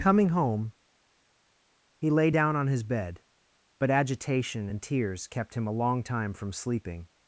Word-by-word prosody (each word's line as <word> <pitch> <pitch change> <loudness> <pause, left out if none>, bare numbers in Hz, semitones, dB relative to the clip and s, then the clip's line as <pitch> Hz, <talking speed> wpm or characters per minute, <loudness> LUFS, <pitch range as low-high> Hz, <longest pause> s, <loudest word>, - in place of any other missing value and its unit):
Coming 195 0 +7
home, 110 -11 +1 1.2
he 155 - 0
lay 155 +1 +5
down 155 -1 +4
on 145 -1 +1
his 130 -4 0
bed, 105 -7 -4 0.6
but 135 0 +2
agitation 130 -5 +1
and 100 +1 -7
tears 105 -9 -2
kept 115 -3 -6
him 115 -3 -3
a 105 - -3
long 120 +2 +1
time 110 -2 -3
from 100 0 -8
sleeping... 90 -6 -5
120 Hz, 155 wpm, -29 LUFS, 105-140 Hz, 1.2 s, Coming